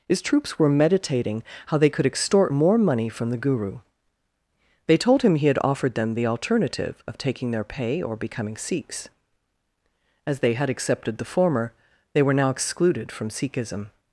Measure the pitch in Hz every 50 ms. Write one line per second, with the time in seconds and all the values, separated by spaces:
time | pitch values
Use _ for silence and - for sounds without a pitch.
0 | _ - 180 - - - - 294 - - - - 160 143 143 143 151 160 190 190
1 | - - 143 123 117 - 107 113 - - - - - - 160 147 151 147 - -
2 | 143 131 - - - - - 196 190 - 143 139 151 175 214 233 214 175 131 113
3 | 113 113 - - 120 117 123 117 117 139 135 117 104 98 - 123 _ _ _ _
4 | _ _ _ _ _ _ _ _ _ _ _ _ _ _ _ _ _ - 160 160
5 | - 240 254 269 - 214 165 147 143 147 135 - - 135 139 - - 131 107 117
6 | 110 113 113 117 120 117 117 117 - - 226 240 185 131 - - 90 80 78 _
7 | _ - - - - 139 120 - 131 120 117 110 104 - - 143 123 113 139 180
8 | - 117 113 107 123 113 - - 110 104 110 - - - 196 156 - - - -
9 | - - _ _ _ _ _ _ _ _ _ _ _ _ _ _ _ _ _ _
10 | _ _ _ _ _ 151 143 131 - 120 117 120 147 131 123 - - - 127 -
11 | - 123 110 - 120 - - 185 180 180 147 117 117 117 _ _ _ _ _ _
12 | _ _ _ 147 143 139 135 139 139 135 131 - - - - - 175 180 156 117
13 | 110 - - - 110 107 - - 143 131 - 135 117 - - 101 104 101 _ _
14 | _ _